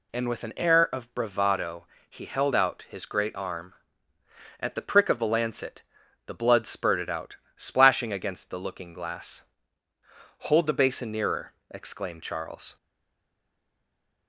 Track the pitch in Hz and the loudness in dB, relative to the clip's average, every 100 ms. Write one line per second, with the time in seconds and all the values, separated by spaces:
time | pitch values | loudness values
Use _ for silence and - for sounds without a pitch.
0 | _ 120 123 117 113 - 175 165 165 131 | _ -4 -2 -2 -6 -2 4 4 4 -2
1 | 117 - 110 95 101 95 85 85 - - | -6 -4 -2 2 2 2 -2 -8 -16 -20
2 | _ - 101 135 143 117 92 - - 98 | _ -14 -6 0 2 4 2 -2 -14 -12
3 | - 107 107 - 95 85 90 _ _ _ | -4 -2 -2 -4 -6 -6 -10 _ _ _
4 | _ _ _ - - - 123 - - 202 | _ _ _ -20 -20 -8 -6 -6 4 4
5 | 202 117 113 110 113 110 82 - _ _ | 4 0 2 0 0 -4 -10 -12 _ _
6 | _ _ - 87 117 120 110 - 113 92 | _ _ -14 -2 4 4 4 -2 0 0
7 | 87 85 - - _ _ - 127 135 127 | -2 -6 -8 -18 _ _ -4 6 6 6
8 | 117 98 98 92 - 92 95 - 87 87 | -4 -4 -4 -8 -10 -6 -6 -8 -14 -10
9 | 85 87 - - _ _ _ _ _ _ | -8 -8 -12 -14 _ _ _ _ _ _
10 | _ - - _ - 156 156 139 135 - | _ -20 -20 _ 2 4 4 2 2 2
11 | 117 107 101 82 - _ _ 98 - - | -4 -2 -2 -2 -8 _ _ -12 -10 -8
12 | 95 82 - 82 82 - - - _ _ | -8 -8 -8 -8 -8 -10 -14 -16 _ _
13 | _ _ _ _ _ _ _ _ _ _ | _ _ _ _ _ _ _ _ _ _
14 | _ _ | _ _